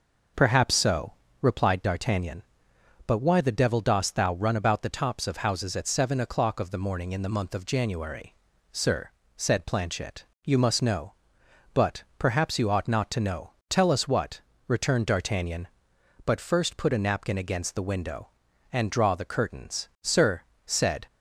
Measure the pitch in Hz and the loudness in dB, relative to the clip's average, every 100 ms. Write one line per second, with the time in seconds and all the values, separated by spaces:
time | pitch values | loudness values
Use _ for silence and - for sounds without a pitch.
0 | _ _ _ - 131 131 120 - 117 82 | _ _ _ 2 4 6 4 2 2 0
1 | - - _ _ 135 - 104 92 101 87 | -4 -14 _ _ 0 4 2 2 0 -2
2 | - 95 87 82 - _ _ _ _ _ | 0 -2 -2 -10 -16 _ _ _ _ _
3 | - 110 139 180 135 110 123 117 107 101 | -2 0 4 4 2 2 2 2 2 2
4 | - - 92 87 107 113 113 107 - - | 0 0 0 0 0 2 2 0 -2 -4
5 | 135 - - 92 110 95 95 92 - - | -4 -4 -8 -4 -4 -2 -4 -6 -2 0
6 | 127 135 117 - 113 - 90 95 98 90 | 0 0 -2 0 -2 -2 -6 -4 -4 -4
7 | 90 95 95 107 92 98 92 135 117 87 | -4 -4 -2 -2 -4 -8 -4 -2 -2 -4
8 | 78 71 - _ _ _ _ - - 80 | -6 -10 -14 _ _ _ _ -2 0 0
9 | - _ _ - - 104 - 107 87 - | -6 _ _ -8 0 0 0 -4 -2 -6
10 | - - - _ - 131 123 - 120 92 | -10 -12 -20 _ 0 2 4 2 2 0
11 | 73 _ _ _ _ - _ - 101 - | -4 _ _ _ _ -20 _ 2 2 0
12 | - _ 135 120 160 - 110 101 107 113 | -20 _ 0 2 0 0 2 0 2 0
13 | 104 - 101 87 - _ _ 190 185 131 | 0 -2 -2 -4 -10 _ _ 2 4 2
14 | - 120 73 - _ _ - 120 - 127 | 2 0 -2 -12 _ _ -2 0 2 0
15 | 110 98 - 98 87 82 87 _ _ _ | 2 0 0 -2 -2 -6 -10 _ _ _
16 | _ - - 113 - 175 170 - 156 117 | _ -6 -2 -2 2 0 0 -2 0 2
17 | 101 101 - 98 92 90 87 - 95 95 | 0 0 -2 -4 -2 -4 -4 -6 -4 -4
18 | 85 69 - _ _ _ _ 131 107 117 | -4 -10 -14 _ _ _ _ -4 0 2
19 | 107 92 95 - 110 69 58 - - _ | 2 2 -4 -2 -2 -4 -8 -10 -10 _
20 | - - 131 85 _ _ - - 104 73 | 0 4 4 0 _ _ -6 0 0 -2
21 | - _ | -10 _